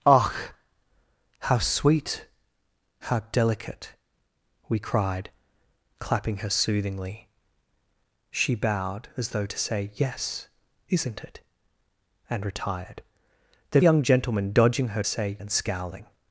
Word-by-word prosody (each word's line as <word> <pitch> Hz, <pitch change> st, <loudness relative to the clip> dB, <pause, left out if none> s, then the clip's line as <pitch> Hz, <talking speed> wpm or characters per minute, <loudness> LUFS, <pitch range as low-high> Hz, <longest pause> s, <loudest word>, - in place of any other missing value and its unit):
"Ach, -, -, +8 dB, 1.1 s
how -, -, +2 dB
sweet, 150 Hz, 0 st, +2 dB, 0.7 s
how 125 Hz, -, 0 dB
delicate," 115 Hz, -3 st, -1 dB, 0.7 s
we 110 Hz, -, 0 dB
cried, 95 Hz, -4 st, -1 dB, 0.7 s
clapping 110 Hz, -3 st, -2 dB
her 100 Hz, +1 st, -5 dB
soothingly. 100 Hz, +1 st, -1 dB, 1.0 s
She 125 Hz, -, +2 dB
bowed 105 Hz, -1 st, -2 dB
as 120 Hz, -2 st, -3 dB
though 105 Hz, -4 st, -2 dB
to 100 Hz, -, -8 dB
say, 105 Hz, -2 st, -2 dB
"Yes, 135 Hz, -1 st, -3 dB, 0.4 s
isn't 135 Hz, -, -1 dB
it?" -, -, -16 dB, 0.9 s
and 115 Hz, -4 st, -3 dB
retired, 95 Hz, -2 st, -6 dB, 0.7 s
the 140 Hz, -, +7 dB
young 160 Hz, -2 st, +7 dB
gentleman 120 Hz, -6 st, +2 dB
dodging 120 Hz, +2 st, +5 dB
her 105 Hz, 0 st, -2 dB
say 100 Hz, -1 st, -2 dB
and 105 Hz, 0 st, -13 dB
scowling. 90 Hz, -5 st, -2 dB
105 Hz, 105 wpm, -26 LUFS, 100-120 Hz, 1.1 s, Ach